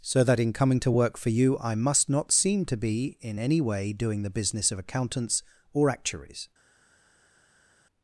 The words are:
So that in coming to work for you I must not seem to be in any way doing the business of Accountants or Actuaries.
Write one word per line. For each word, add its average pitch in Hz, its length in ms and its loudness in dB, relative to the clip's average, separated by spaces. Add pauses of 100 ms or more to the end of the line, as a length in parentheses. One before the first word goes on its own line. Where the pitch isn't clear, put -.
So - 220 2
that 120 160 4
in 113 120 2
coming 131 300 2
to 131 100 2
work 120 280 2
for - 100 -4
you 127 300 4
I 113 160 -4
must 123 340 0
not 143 240 0
seem 196 340 2
to 131 100 -2
be 117 440 -4
in 107 180 -8
any 139 240 2
way 104 320 -2
doing 107 300 -2
the 101 80 -4
business 107 400 -2
of 98 80 -8
Accountants 120 640 -4 (300)
or 143 180 4
Actuaries. - 580 -10 (1600)